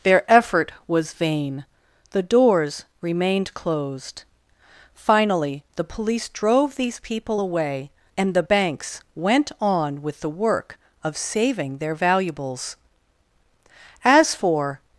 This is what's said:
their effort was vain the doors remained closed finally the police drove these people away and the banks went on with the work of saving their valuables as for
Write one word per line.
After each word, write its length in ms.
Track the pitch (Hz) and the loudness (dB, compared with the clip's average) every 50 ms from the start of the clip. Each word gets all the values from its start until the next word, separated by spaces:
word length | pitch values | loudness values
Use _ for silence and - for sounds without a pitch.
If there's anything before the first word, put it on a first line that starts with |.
| _ | _
their 200 | 196 185 180 - | 6 4 4 6
effort 440 | - 226 233 226 - - 170 156 - - - _ | 6 6 6 6 4 -2 -2 -2 -2 -8 -20 _
was 260 | - 170 165 160 156 - | 0 0 0 0 -2 -6
vain 500 | - 170 160 156 151 143 139 135 139 139 _ _ _ _ _ _ _ _ _ | -4 -4 -2 -2 -2 -4 -6 -8 -10 -12 _ _ _ _ _ _ _ _ _
the 100 | - 196 | -4 -4
doors 640 | 185 - 233 247 262 240 196 170 151 143 - - - _ _ _ | -2 2 4 6 6 6 6 4 2 -2 -6 -10 -16 _ _ _
remained 520 | - 170 170 175 180 190 190 196 190 - _ | -6 -4 -2 0 0 0 0 0 -2 -4 _
closed 680 | - - 175 160 151 143 139 135 131 - - - - - _ _ _ _ _ _ _ _ _ - - - _ _ | -8 -4 -2 -2 -2 -4 -6 -8 -10 -14 -16 -18 -18 -20 _ _ _ _ _ _ _ _ _ -20 -20 -20 _ _
finally 720 | - - - 214 214 214 214 190 170 151 143 139 147 _ _ _ | -6 0 2 4 4 4 2 0 0 0 -2 -4 -8 _ _ _
the 80 | - 165 | -6 -6
police 460 | - - - 214 214 233 226 - - | -6 -6 -6 -4 -2 -2 -4 -6 -10
drove 460 | - - 208 214 233 269 294 277 269 | -8 -2 0 2 4 4 2 0 -2
these 240 | - 254 240 226 - | -4 -6 -6 -6 -10
people 420 | - - 226 220 _ - 220 208 | -10 -8 -8 -8 _ -4 -4 -2
away 500 | 202 185 170 170 156 143 139 135 139 147 _ _ _ _ _ | -2 -2 -2 -2 -2 -2 -4 -6 -10 -12 _ _ _ _ _
and 200 | - 196 196 175 | -2 -2 2 2
the 80 | 180 | 0
banks 640 | 165 - 208 202 196 170 139 - - - - - _ _ _ | 2 2 2 2 2 0 -4 -6 -10 -14 -14 -16 _ _ _
went 380 | 156 165 190 233 285 294 - - _ | -4 0 2 2 2 2 0 -6 _
on 420 | 220 202 190 170 156 143 143 143 | 0 0 0 0 0 -2 -4 -6
with 160 | 143 151 143 - | -8 -8 -8 -6
the 100 | - 151 | -6 -6
work 520 | 151 175 214 226 185 95 - - - _ _ _ _ _ - | -4 -2 -2 0 0 -2 -4 -10 -20 _ _ _ _ _ -8
of 120 | 156 151 | -8 -6
saving 600 | - - - - 214 226 269 262 196 143 135 135 | -6 -10 -6 -2 0 0 0 0 -2 -6 -6 -6
their 180 | 139 160 156 160 | -6 -6 -6 -4
valuables 800 | 156 180 175 185 190 190 175 147 147 139 131 127 123 - - - _ _ _ _ _ _ _ _ _ _ _ _ _ _ _ _ _ _ _ _ - - - - _ | 0 2 2 2 2 0 -4 -6 -8 -8 -8 -8 -8 -10 -12 -14 _ _ _ _ _ _ _ _ _ _ _ _ _ _ _ _ _ _ _ _ -20 -20 -20 -20 _
as 320 | - 240 269 311 320 - - | 2 6 6 6 6 4 -2
for 460 | - - 185 160 151 143 139 139 - _ _ _ | -2 0 0 2 2 0 -4 -6 -10 _ _ _